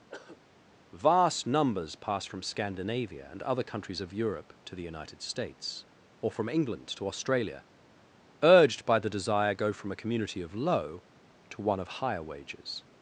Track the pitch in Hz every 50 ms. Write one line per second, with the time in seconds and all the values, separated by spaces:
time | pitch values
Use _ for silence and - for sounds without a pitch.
0 | _ - - - - - 165 - - - - - - - - - - - - 87
1 | 104 151 175 180 180 160 - - - 123 127 151 147 127 104 92 82 78 - -
2 | - - 101 98 - - - 95 - - - - 107 101 95 92 92 101 117 127
3 | 120 90 78 67 67 69 78 98 - 135 131 127 120 - - 107 95 - 92 85
4 | 98 85 98 104 113 110 92 76 76 - - - - - 95 90 87 82 80 80
5 | 73 - - - - - - - 113 78 67 - - - - - - - - -
6 | - - - - - 107 - - 107 113 139 165 156 120 95 67 64 - - -
7 | 101 98 - - - - 131 123 113 87 67 69 - - - - - - - -
8 | - - - - - - - - - 160 185 180 156 127 - - - - 117 110
9 | 101 107 101 101 92 110 107 104 104 104 101 98 107 104 101 - - 101 92 -
10 | - 110 117 113 107 95 - 98 87 82 95 107 135 175 170 110 76 73 80 92
11 | - - - - - - - - - - - - 101 104 101 95 90 - - -
12 | 131 127 107 87 80 78 73 71 69 - - - - - - - - - - -